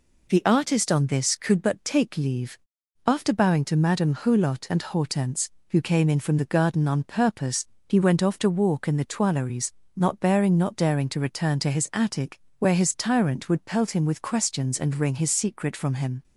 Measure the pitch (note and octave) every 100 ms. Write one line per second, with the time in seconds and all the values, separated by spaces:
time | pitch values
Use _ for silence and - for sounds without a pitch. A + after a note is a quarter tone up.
0 | _ _ _ F3+ - B3 D4 B3+ - D#3
1 | C#3 C3+ C3 - - F#3+ G#3 - - D4
2 | A3+ - C#3 B2+ B2 - _ _ _ _
3 | - C#4+ - G#3 G3 D#3+ C#3+ D#3 D#3+ F#3
4 | D#3+ C#3 A#3+ A#3 D#3 C3 - F3 - F3
5 | D3 C#3+ B2+ C3 - - _ E3+ - E3
6 | D#3 D3 - D3+ C#3+ E3 E3 D#3 D3 C#3+
7 | C#3+ - A#3 - C3 B2 - - _ G3
8 | F#3 F3 F#3+ - G#3 F3 G3+ D3+ - D3
9 | C#3 - G3+ D3 B2+ B2 - - - -
10 | F3 - F#3 G3 G3+ F3 F#3 - D#3+ D3
11 | C3+ D3+ C#3 - E3 C#3+ D3 C#3+ - G#3+
12 | A3+ - C3+ - - _ G3 F3+ F3+ -
13 | G#3+ B3 F3 C3 - E3+ - G#3+ A3 F3
14 | D#3 D#3 - A#3 - - C3 B2+ D3 C#3
15 | D3 C3 D#3+ - G#3 - D3+ - C#3+ C3
16 | C3+ B2+ _